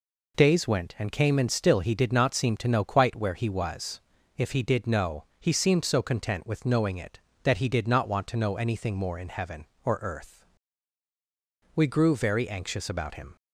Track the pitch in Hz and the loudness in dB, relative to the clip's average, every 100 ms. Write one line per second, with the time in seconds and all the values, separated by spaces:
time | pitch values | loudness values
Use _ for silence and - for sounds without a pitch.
0 | _ _ _ - 143 170 - 98 85 - | _ _ _ 4 6 6 2 -2 -2 -6
1 | 104 - 147 139 120 - 180 110 85 107 | -6 0 2 2 0 2 4 4 2 0
2 | 123 120 127 - 127 107 123 113 98 139 | 2 2 2 0 -2 0 0 0 2 4
3 | 127 117 104 85 113 95 85 80 - - | 4 2 -4 -2 -4 -2 -4 -6 -12 -12
4 | _ _ _ - 127 139 117 123 117 110 | _ _ _ -6 -2 -2 2 0 2 0
5 | 90 76 - _ 175 - 190 185 - 135 | 0 -4 -14 _ -2 2 2 2 2 0
6 | - 117 - 95 - 104 123 120 104 92 | 0 -4 -2 -4 -4 -4 0 2 0 -4
7 | - - _ _ - 104 123 120 107 123 | -12 -18 _ _ 0 0 0 0 2 0
8 | 113 98 - 120 110 98 117 113 120 95 | 2 -4 -2 -2 -2 -2 -4 -2 -4 -4
9 | 92 85 90 - 87 78 82 _ - 107 | -4 -6 -8 -8 -8 -10 -16 _ -4 -2
10 | 104 78 - - _ _ _ _ _ _ | -4 -8 -14 -20 _ _ _ _ _ _
11 | _ _ _ _ _ _ _ - 151 151 | _ _ _ _ _ _ _ -2 0 4
12 | 160 135 107 107 123 98 85 104 - 87 | 2 2 0 0 -2 -6 -6 -8 -6 -6
13 | 73 - 71 - _ | -6 -10 -16 -20 _